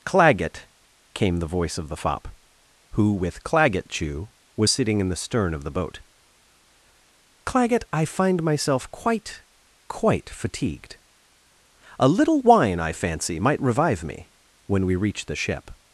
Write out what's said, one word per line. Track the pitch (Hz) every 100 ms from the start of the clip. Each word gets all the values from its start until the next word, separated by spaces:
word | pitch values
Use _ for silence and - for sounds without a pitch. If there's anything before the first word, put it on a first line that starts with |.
"Claggett," | - 190 165 98 80 - - _ _ _ _
came | - 104 87
the | 80
voice | 90 85 -
of | 76
the | 78
fop, | 76 71 - - _ _ _ _ _
who | - 104
with | 101 87 -
Claggett | - 160 156 92 -
Chew | - 78 73 101 _ _
was | - 107
sitting | - 110 107
in | 95
the |
stern | 90 - 123 92
of | 78
the | 76
boat, | 78 85 - - _ _ _ _ _ _ _ _ _ _ _ _ _
"Claggett | - 254 233 233 -
I | 151
find | 160 - 190 185
myself | 160 147 - 131 -
quite, | - 233 226 - - _ _ _ _ _
quite | - 220 107 -
fatigued. | - - - 120 65 - - _ _ _ _ _ _ _ _ - -
A | 131
little | 196 311 311
wine, | 233 226 117 85
I | 82
fancy, | - 92 80 - 80
might | 110 151
revive | 131 117 165 92
me | 80 - - _ _ _ -
when | 98 92
we | 90
reach | 104 - -
the |
ship. | 76 - 71 - - _